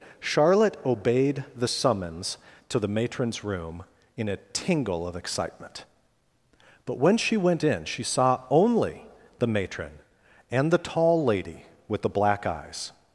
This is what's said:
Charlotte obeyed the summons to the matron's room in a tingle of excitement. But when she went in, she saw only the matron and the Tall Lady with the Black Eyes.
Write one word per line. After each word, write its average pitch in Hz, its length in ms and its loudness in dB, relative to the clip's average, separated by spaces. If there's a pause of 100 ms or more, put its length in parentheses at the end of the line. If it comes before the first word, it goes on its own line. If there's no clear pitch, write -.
(180)
Charlotte 190 640 4
obeyed 131 580 2 (120)
the 120 120 -2
summons 95 720 -2 (300)
to 127 120 0
the 101 80 0
matron's 113 580 -2
room 87 400 -6 (320)
in 107 120 -4
a 95 100 -4 (140)
tingle 101 540 -2
of 87 100 -8
excitement. - 680 -8 (1000)
But - 120 -6
when 175 200 6
she - 180 0
went 175 280 2
in, 101 200 0
she - 180 -8
saw 127 380 2 (100)
only 170 560 2 (320)
the 123 80 2
matron 90 540 -4 (500)
and 139 220 2
the 175 60 4
Tall 165 460 2
Lady 87 420 -2 (220)
with 104 160 -2
the - 60 0
Black 101 380 2
Eyes. 76 460 -8 (220)